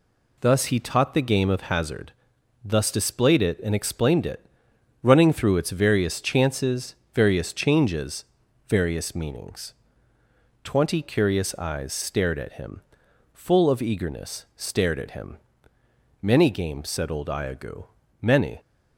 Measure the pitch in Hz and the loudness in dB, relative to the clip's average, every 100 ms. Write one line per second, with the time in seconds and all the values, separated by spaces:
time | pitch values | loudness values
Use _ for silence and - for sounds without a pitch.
0 | _ _ _ _ 123 135 - 123 - 127 | _ _ _ _ 2 2 2 -4 0 0
1 | 135 160 123 101 95 95 - 87 78 50 | 0 -2 2 2 4 0 0 -4 -4 -10
2 | - _ _ _ _ _ 104 110 104 110 | -14 _ _ _ _ _ -2 0 0 -2
3 | - - 123 160 87 80 107 104 - - | -4 0 2 4 2 -2 -2 -2 -4 0
4 | 117 170 80 - _ _ _ _ _ _ | 2 2 -2 -10 _ _ _ _ _ _
5 | 120 139 165 147 110 90 - 90 104 104 | 6 8 8 4 2 2 0 0 2 4
6 | 87 - - 135 135 - 131 123 - - | 0 -4 -2 2 2 0 -4 -4 -8 -20
7 | _ - 107 90 - - - 156 123 80 | _ 2 2 2 -2 -4 0 2 2 -2
8 | 69 - - _ _ _ _ 104 85 82 | -8 -12 -16 _ _ _ _ 0 0 -2
9 | - 87 78 62 50 - - _ _ _ | -6 -6 -8 -10 -16 -16 -18 _ _ _
10 | _ _ _ _ _ _ - 135 151 165 | _ _ _ _ _ _ -4 0 0 -2
11 | - - 104 98 92 - 82 73 67 - | -4 0 2 2 -2 -6 -6 -6 -8 -8
12 | - 107 90 78 60 - 55 50 _ _ | -4 0 0 -2 -8 -12 -14 -14 _ _
13 | _ _ _ _ - 180 165 123 117 95 | _ _ _ _ 2 4 4 2 -2 -2
14 | 87 62 50 - - _ - - 90 71 | -4 -6 -12 -14 -16 _ -6 0 0 -2
15 | - - 50 - _ _ _ _ _ _ | -8 -12 -14 -16 _ _ _ _ _ _
16 | _ _ 98 131 165 101 82 69 76 - | _ _ 2 4 4 2 -6 -6 -8 -6
17 | 80 78 73 71 67 65 60 50 - _ | -4 -4 -4 -6 -6 -10 -14 -14 -18 _
18 | _ _ 104 135 76 55 _ _ _ | _ _ 2 2 2 -8 _ _ _